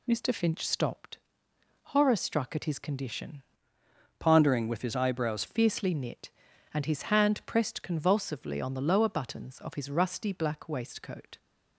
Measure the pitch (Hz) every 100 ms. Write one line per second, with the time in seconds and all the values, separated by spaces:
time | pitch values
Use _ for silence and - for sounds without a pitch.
0 | - 233 - 240 170 160 - - 139 -
1 | - - _ _ _ _ _ _ - 269
2 | 285 226 - 151 127 151 - 139 - 135
3 | 131 - - 143 _ _ _ _ _ _
4 | _ _ 160 160 147 123 113 113 120 127
5 | 127 127 120 107 - - 226 - 185 156
6 | 127 - - _ _ _ _ 151 143 151
7 | - 214 208 208 - 226 220 - - 165
8 | 165 202 - 139 147 143 131 131 143 196
9 | 220 160 127 - 123 - 139 - 135 143
10 | 180 - 214 185 156 156 - 143 120 -
11 | - 127 - - _ _ _